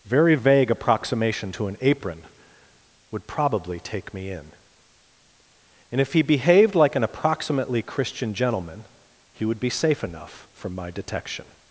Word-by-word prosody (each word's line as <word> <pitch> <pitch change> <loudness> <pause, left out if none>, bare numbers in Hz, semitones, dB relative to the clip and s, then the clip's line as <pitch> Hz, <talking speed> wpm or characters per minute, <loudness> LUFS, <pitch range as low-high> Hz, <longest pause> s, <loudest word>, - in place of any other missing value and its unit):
very 155 +9 +5
vague 135 -2 +5
approximation 110 -3 0
to 105 +3 -5
an 100 0 -7
apron 130 - 0 0.9
would - - -9
probably 100 - -2
take 100 +2 -9
me 95 0 -9
in; 80 -5 -12 1.4
and 125 - -1
if 135 0 0
he 160 - +5
behaved 175 - +5
like 155 -5 +5
an - - +2
approximately 130 -2 -1
Christian 125 -3 -4
gentleman 100 -8 -3 0.5
he - - -7
would 110 0 -2
be 125 - -1
safe 155 +2 0
enough 80 -3 -11
from 90 - -10
my 90 -1 -8
detection. 95 +3 -8
115 Hz, 145 wpm, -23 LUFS, 95-140 Hz, 1.4 s, very